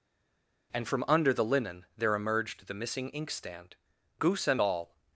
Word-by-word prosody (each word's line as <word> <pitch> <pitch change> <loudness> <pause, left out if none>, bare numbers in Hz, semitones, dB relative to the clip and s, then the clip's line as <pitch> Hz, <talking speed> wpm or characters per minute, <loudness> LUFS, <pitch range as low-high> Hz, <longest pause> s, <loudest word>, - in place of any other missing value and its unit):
And 120 -1 -3
from 130 -1 0
under 150 -2 +6
the 120 - +2
linen 110 -8 0
there 110 -1 +3
emerged 110 -1 -2
the 100 - -6
missing 120 +5 -4
inkstand, 90 - -7 0.4
goose 180 +5 +2
and 130 - +4
all! 85 -4 0
115 Hz, 150 wpm, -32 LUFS, 100-135 Hz, 0.4 s, under